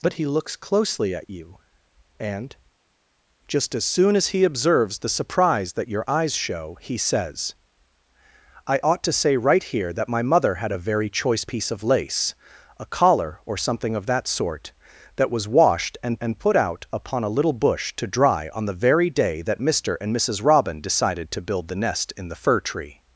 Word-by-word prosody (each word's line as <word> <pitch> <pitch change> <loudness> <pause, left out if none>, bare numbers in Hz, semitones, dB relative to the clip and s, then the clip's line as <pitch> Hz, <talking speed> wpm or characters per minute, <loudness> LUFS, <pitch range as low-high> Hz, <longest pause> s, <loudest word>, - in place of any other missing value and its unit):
But 175 +2 +1
he 160 - -4
looks 155 +2 -2
closely 200 - 0
at 90 - -9
you, 90 -1 -15 0.6
and 105 +5 -7 0.9
just - - -1
as - - -1
soon 195 +3 +4
as 195 - +3
he 190 -2 +1
observes 135 - +3
the - - -5
surprise 160 - +1
that - - -5
your 105 +1 -3
eyes 155 -2 0
show, 80 -7 -4
he - - -6
says: - - -1 1.1
"I 135 0 +1
ought 165 +4 +1
to 165 - 0
say 145 -3 +3
right 140 +9 +4
here 90 - -4
that - - -4
my 115 0 -1
mother 165 +8 +3
had 110 -2 -5
a 90 -3 -6
very 105 0 0
choice 105 0 0
piece 115 -1 -4
of 110 -2 -7
lace, 130 +3 +1 0.4
a - - -11
collar - - +3
or - - -6
something 115 -2 -2
of 105 -3 -4
that 125 -1 0
sort, - - -3 0.5
that 135 - +2
was 110 -3 -3
washed 160 +6 +4
and 120 -1 -4
and 115 -1 -5
put 210 0 +3
out 85 -1 0
upon 125 -3 -4
a 105 0 -3
little 155 +2 +2
bush 115 - 0
to - - -4
dry 80 0 +2
on 110 -1 -4
the 100 - -3
very 160 - +3
day 80 - -1
that 85 - -3
Mister 155 +3 +1
and 105 +3 -4
Missus 110 -3 0
Robin 140 - +4
decided - - 0
to - - -5
build 85 -1 -4
the 90 - -6
nest 115 +4 -2
in 95 -3 -10
the 85 - -10
fir - - +2
tree. 70 -3 -8
115 Hz, 195 wpm, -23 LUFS, 100-155 Hz, 1.1 s, soon